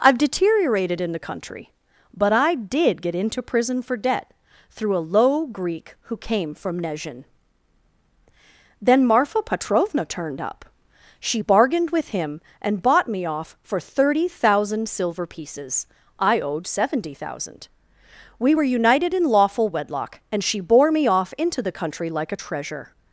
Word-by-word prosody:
I've 265 -1 +8
deteriorated 290 - +2
in 175 -2 -3
the 165 - -5
country. 145 - -11 0.4
But 205 +2 +2
I 295 +9 +4
did 235 - 0
get 175 0 -4
into 220 +7 -3
prison 250 +2 -1
for 250 +1 -4
debt, 255 +3 -2 0.4
through 205 -4 -2
a 160 -2 -5
low 260 - +4
Greek 180 - -7
who 230 - -7
came 195 -11 -4
from 175 0 -6
Nezhin. 150 -5 -7 1.6
Then 255 +1 +6
Marfa 265 - +3
Petrovna 425 - 0
turned - - -7
up; - - -9 0.5
she 230 - -1
bargained 240 +12 +4
with 325 -3 -1
him 160 -6 -4 0.2
and 205 -2 -2
bought 270 - +4
me 190 -5 -4
off 155 0 -6
for 190 -4 -4
thirty 295 - +1
thousand 215 - +1
silver 175 -2 -4
pieces 145 -5 -5 0.3
(I - - +3
owed 150 +4 -5
seventy 210 - -2
thousand). 140 - -10 0.7
We 265 +6 +4
were 280 -6 +2
united 270 +11 +4
in 365 - +2
lawful 210 -4 +4
wedlock 160 -7 -6
and 210 -2 -2
she 205 +1 0
bore 245 - +6
me 310 -4 +2
off 185 -3 +2
into 320 -6 -1
the 185 - -3
country 165 0 -6
like 155 +2 -4
a 200 - -4
treasure. 150 -6 -8
215 Hz, 155 wpm, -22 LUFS, 175-265 Hz, 1.6 s, I've